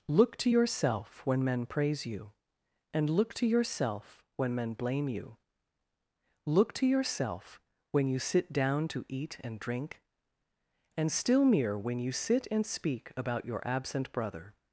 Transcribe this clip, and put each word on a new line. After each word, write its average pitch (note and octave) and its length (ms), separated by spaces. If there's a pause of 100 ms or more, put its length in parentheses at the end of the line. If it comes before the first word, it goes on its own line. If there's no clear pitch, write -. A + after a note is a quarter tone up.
Look G3 300
to - 120
yourself A#3 760
when C3 180
men B2+ 220
praise D3 400
you, G#2 260 (640)
and D3+ 160
look G3+ 260
to - 100
yourself F#3 800 (120)
when B2 180
men A#2 180
blame B2+ 340
you. A2+ 300 (1080)
Look F3+ 280
to - 140
yourself F#3+ 760 (300)
when C#3 160
you C3 120
sit - 340
down C#3+ 360
to - 180
eat C3 340
and A2+ 180
drink, B2 420 (960)
and D#3 140
still C4+ 340
mere B2+ 320
when A#2+ 220
you B2 120
sit B3 380
and G#3+ 160
speak - 500
about A#2+ 300
your A2+ 220
absent C3 440
brother. G#2 420 (200)